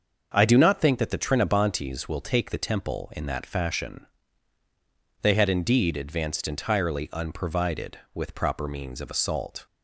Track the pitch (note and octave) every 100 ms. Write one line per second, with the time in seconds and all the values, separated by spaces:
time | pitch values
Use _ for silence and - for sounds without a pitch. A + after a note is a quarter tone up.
0 | _ _ _ G#2 G#2+ A#2+ E3+ G3+ D3+ B2+
1 | A2+ - - C3 F#2 G2+ G#2 - C2+ C2
2 | - D2+ - B2 - - - G#2 - G1+
3 | G1+ - D2 C2 - F#2+ E2+ - A1+ G1+
4 | - _ _ _ _ _ _ _ _ _
5 | _ _ G#2 G#2 G2 F2+ F2+ B2+ F2 D2
6 | C#2 E2 D#2 - - D2 - G#2+ F2 C#2+
7 | D2 E2 E2 - E2+ F2 F2 C#2 G1+ -
8 | _ - D#2+ - D2+ - D2 C#2+ C2+ B1+
9 | C2 - - D2+ G1+ - - _